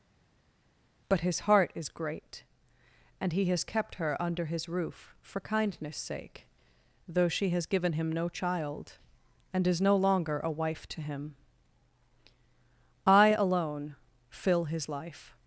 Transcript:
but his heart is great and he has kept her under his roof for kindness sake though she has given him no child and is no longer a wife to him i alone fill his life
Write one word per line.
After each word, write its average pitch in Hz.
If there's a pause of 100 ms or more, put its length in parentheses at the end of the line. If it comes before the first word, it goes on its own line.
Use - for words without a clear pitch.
(1080)
but 185
his 170
heart 202
is 160
great - (760)
and 185
he 185
has 175
kept -
her 156
under 170
his 160
roof 170
for -
kindness 214
sake - (600)
though 175
she 185
has 170
given 175
him 160
no 165
child 165 (580)
and 185
is 170
no 196
longer 185
a 165
wife 160
to -
him 147 (1700)
i 202
alone 170 (320)
fill 175
his 156
life 151 (120)